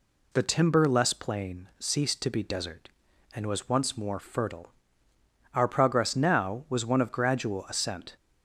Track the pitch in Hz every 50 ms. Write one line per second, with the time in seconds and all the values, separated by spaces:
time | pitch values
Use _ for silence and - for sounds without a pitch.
0 | _ _ _ _ _ _ _ 131 123 - - 160 165 165 151 160 156 147 127 120
1 | 123 - - - - - 110 101 98 92 90 87 92 - _ _ - - - 147
2 | 147 127 - - - 131 110 113 98 - 101 92 87 85 78 - _ - _ _
3 | _ _ _ _ _ _ - 110 107 107 101 98 - - 120 135 135 - - 113
4 | 104 101 101 92 - - - 127 117 98 85 82 87 - _ _ _ _ _ _
5 | _ _ _ _ _ _ _ _ _ _ - 123 123 120 - - 135 131 123 123
6 | 110 - - 131 143 175 175 120 95 95 101 123 143 _ 127 120 117 113 127 131
7 | 123 110 - - 123 127 135 135 - 113 98 95 - - - - - - 98 85
8 | - - - _ _ _ _ _